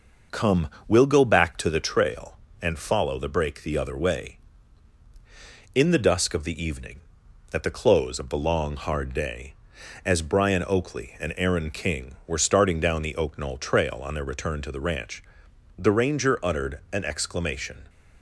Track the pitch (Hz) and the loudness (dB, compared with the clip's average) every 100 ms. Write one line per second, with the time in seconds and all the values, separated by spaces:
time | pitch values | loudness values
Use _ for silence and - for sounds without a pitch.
0 | _ _ _ - 113 90 78 - - 110 | _ _ _ 0 2 4 0 -8 4 6
1 | 139 143 127 92 85 - 90 78 - - | 8 6 6 6 4 0 -2 -2 0 0
2 | 87 - - - - - 85 82 - 110 | 0 -2 -14 -20 -20 -6 -6 -6 -2 0
3 | 76 67 76 87 76 - 80 76 - 67 | 0 -2 -4 -2 -2 -4 -4 -4 -4 -2
4 | 90 76 - - - - - - - _ | -2 -2 -8 -18 -20 -20 -20 -20 -20 _
5 | - - - - - - - 127 160 160 | -20 -20 -20 -20 -20 -20 -2 2 4 4
6 | 92 90 - 85 82 78 82 65 - - | 4 2 0 -2 -4 -4 -6 -6 -12 -16
7 | - - - - - 90 92 - 123 90 | -20 -20 -20 -20 -8 -4 -4 0 4 4
8 | 64 - 65 76 78 82 76 71 - 76 | 2 -6 -6 -2 0 0 -2 -4 -4 -4
9 | 69 67 71 58 67 - - - - - | -4 -4 -6 -8 -16 -20 -20 -20 -18 -8
10 | 98 87 78 98 98 92 - 95 87 65 | 0 0 2 2 4 2 2 0 0 -12
11 | - - 78 - 92 87 78 - 98 69 | -12 -10 -8 -2 0 0 -2 -4 -4 -4
12 | 62 - - 82 - 98 98 80 85 80 | -8 -18 -6 -2 4 6 6 4 0 0
13 | 78 - 76 - 71 65 - 120 71 57 | -2 -2 -4 -4 -8 -8 0 2 2 -4
14 | 69 73 69 65 85 76 64 71 82 73 | -8 -6 -6 -6 -6 -6 -8 -6 -4 -4
15 | - - - - - - - - 98 104 | -8 -16 -18 -20 -20 -20 -20 0 2 4
16 | 131 147 135 - 90 78 67 69 - 101 | 2 0 0 0 -2 -2 -4 -8 -8 -6
17 | 76 76 - 90 85 69 - 65 - _ | -6 -6 -6 -4 -4 -6 -10 -12 -20 _
18 | - - | -20 -20